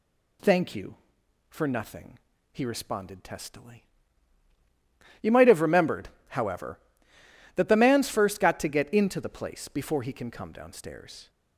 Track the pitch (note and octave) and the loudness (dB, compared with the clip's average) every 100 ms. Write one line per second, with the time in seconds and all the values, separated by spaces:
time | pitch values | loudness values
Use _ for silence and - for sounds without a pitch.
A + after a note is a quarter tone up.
0 | _ _ _ _ - F3+ E3+ G#2+ F#2 - | _ _ _ _ 2 2 0 -8 -14 -18
1 | _ _ _ _ _ - D3+ B2 G#2+ E2+ | _ _ _ _ _ -6 -4 -4 -8 -16
2 | - - _ _ _ - B2 A2+ - G#2+ | -20 -20 _ _ _ -10 -8 -8 -8 -10
3 | F#2+ F#2+ - G2 - G#2+ A#2+ A#2 _ _ | -10 -18 -16 -16 -16 -20 -20 -20 _ _
4 | _ _ _ _ _ _ _ _ _ _ | _ _ _ _ _ _ _ _ _ _
5 | _ _ G#3+ B3 B3+ F3 D#3+ F3 D#3 F#2+ | _ _ 2 6 8 6 4 4 2 -4
6 | - _ _ C#3 G#2+ F2+ C2 - _ _ | -8 _ _ -4 -4 -4 -10 -14 _ _
7 | _ _ _ _ - - - G#3+ A#3+ C#4 | _ _ _ _ -10 -4 2 4 6 4
8 | C4 - G#3 G3+ F3+ E3+ D#3+ C#3+ C#3 G#3 | 2 0 0 2 0 0 -2 -2 0 0
9 | G3 E3 - - F2+ - - C#3+ - D3+ | 0 -4 -10 -10 -12 -12 -10 -10 -4 -6
10 | B2 C3 A#2+ - E2+ D#2 D#2+ - F2 B1 | -6 -10 -12 -12 -14 -14 -18 -16 -16 -16
11 | - - - _ _ | -18 -20 -20 _ _